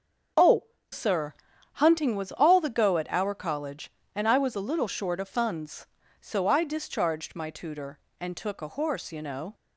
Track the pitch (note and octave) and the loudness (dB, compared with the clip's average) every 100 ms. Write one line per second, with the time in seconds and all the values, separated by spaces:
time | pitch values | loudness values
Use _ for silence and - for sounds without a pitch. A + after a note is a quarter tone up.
0 | _ _ _ - F4 E3 _ _ _ - | _ _ _ 4 6 6 _ _ _ -6
1 | A3 F3 D3+ - _ _ _ - D#4 E4 | -2 -2 -2 -10 _ _ _ 2 4 4
2 | C#4+ G3+ G3 - D#4 F#4 D#4 A3+ G#3 E3+ | 2 -2 -4 2 6 6 4 2 2 2
3 | D#3 E3 G3 G3+ F#3 D3 C#3+ D3 - _ | 0 -2 -2 -4 -4 -4 -4 -10 -16 _
4 | _ G3+ G#3+ B3+ C4+ G#3 G3+ E4 G#3+ - | _ -2 2 4 2 -2 -2 -2 -2 -2
5 | F#3 F3 G3 A#3+ A#3 E3 D3+ - - _ | -4 -2 -4 -2 -2 -2 -8 -12 -20 _
6 | _ _ - G#3 F#3 C#4+ D#4 D4+ - - | _ _ -4 0 2 2 0 -6 -6 -2
7 | F3 D#3+ - E3+ D#3+ - E3 D3 C#3 D3 | 0 -2 -8 -8 -8 -8 -10 -8 -10 -12
8 | _ _ F3+ F3 G#3+ G3 D3+ - D#4 G3+ | _ _ -8 -6 -6 -6 -8 -4 -2 -4
9 | - D#3+ D3+ C3 F3 - _ | -6 -8 -6 -6 -8 -12 _